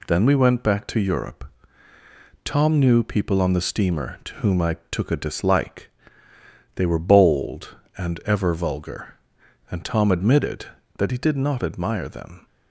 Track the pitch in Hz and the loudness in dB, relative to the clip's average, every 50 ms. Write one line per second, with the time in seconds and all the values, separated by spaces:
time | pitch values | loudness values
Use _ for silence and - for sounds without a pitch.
0 | - - 87 87 104 131 143 135 131 123 123 120 - 110 101 101 - - - 113 | -2 0 0 2 4 2 4 4 4 2 2 2 0 0 0 0 -4 -4 -2 -2
1 | 101 95 85 65 52 - - _ - - _ _ - _ _ _ - - - - | 0 0 -2 -2 -4 -8 -10 _ -16 -16 _ _ -20 _ _ _ -20 -20 -20 -20
2 | - - - - - _ - _ _ - - 147 151 156 160 147 139 131 120 120 | -20 -20 -20 -20 -20 _ -20 _ _ -4 0 0 2 2 2 4 4 4 4 4
3 | 117 - - 104 95 - 98 95 92 92 92 90 - - - - 101 92 87 78 | 2 0 -2 -2 0 0 0 2 2 2 2 0 -2 -2 -2 0 0 0 0 -2
4 | 67 - - - - - - - - 104 92 90 85 82 80 - _ _ - - | -4 -8 -10 -14 -16 -18 -10 -2 0 0 2 2 0 0 -2 -4 _ _ -6 -6
5 | 98 - 82 73 - 76 - - - 95 95 82 - - _ - - _ _ _ | -2 -4 -4 -4 -4 -8 -6 -2 0 2 2 2 0 -4 _ -20 -20 _ _ _
6 | _ - _ _ _ _ - - - - - - _ _ _ - 92 87 85 80 | _ -20 _ _ _ _ -20 -20 -20 -20 -20 -20 _ _ _ -2 -2 0 0 -2
7 | 85 98 101 101 95 85 73 69 67 - 65 78 - - - - _ _ _ - | 4 6 8 8 8 6 4 0 -2 -6 -10 -12 -14 -18 -20 -20 _ _ _ -6
8 | 92 87 85 - - - 104 98 101 87 82 80 87 78 71 73 73 69 60 - | -6 -6 -6 -6 -2 -2 -2 0 0 -2 0 0 -2 -4 -4 -6 -8 -12 -12 -12
9 | - - - _ _ _ _ _ _ _ _ _ _ _ - 85 - - - 110 | -14 -18 -20 _ _ _ _ _ _ _ _ _ _ _ -10 -8 -8 -4 -2 0
10 | 104 104 95 85 92 110 135 147 82 64 55 - - - - _ _ _ _ - | 2 2 2 2 4 4 4 4 2 0 -6 -10 -12 -18 -18 _ _ _ _ -4
11 | 101 92 123 123 - 156 147 139 135 147 135 123 - 82 - - 87 101 113 95 | -2 -2 -2 -2 -2 -2 0 0 -2 -4 -2 -4 -4 -6 -4 -4 -4 -4 -4 -4
12 | 71 69 - 57 - - 87 90 _ _ _ _ _ _ | -6 -8 -10 -12 -14 -14 -18 -20 _ _ _ _ _ _